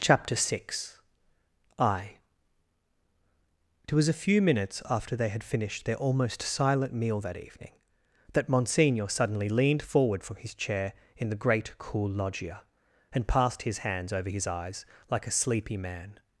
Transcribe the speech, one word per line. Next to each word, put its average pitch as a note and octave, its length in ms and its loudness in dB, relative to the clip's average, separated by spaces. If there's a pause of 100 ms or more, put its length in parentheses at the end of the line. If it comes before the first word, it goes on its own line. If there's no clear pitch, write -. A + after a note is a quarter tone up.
CHAPTER C3 320 4
six - 640 -6 (760)
I, G2+ 400 0 (1700)
It - 100 -4
was D3+ 140 4
a E3 60 2
few G3+ 280 2
minutes B2+ 480 2
after A#2 260 -2
they A#2 140 0
had G#2+ 140 -4
finished - 420 -4
their - 100 0
almost C3 460 0
silent C3+ 500 0
meal A2+ 300 0
that F2+ 160 -6
evening, - 360 -16 (600)
that D3 160 2
Monsignor B2+ 600 4
suddenly G#2 380 0
leaned C#3 360 2
forward A#2 400 2
from - 140 -12
his - 180 -12
chair G2 380 -4 (240)
in A#2 120 -2
the G#2+ 60 -2
great A2 420 0
cool G#2 320 -2
loggia F#2+ 540 -4 (500)
and A#2+ 140 0
passed B2 340 2
his - 240 -4
hands F#2 260 -2
over F#2+ 200 -2
his G2 160 -4
eyes F2 400 -6 (240)
like A#2 160 -2
a A#2 100 -2
sleepy A2+ 400 0
man. F#2 420 -10 (200)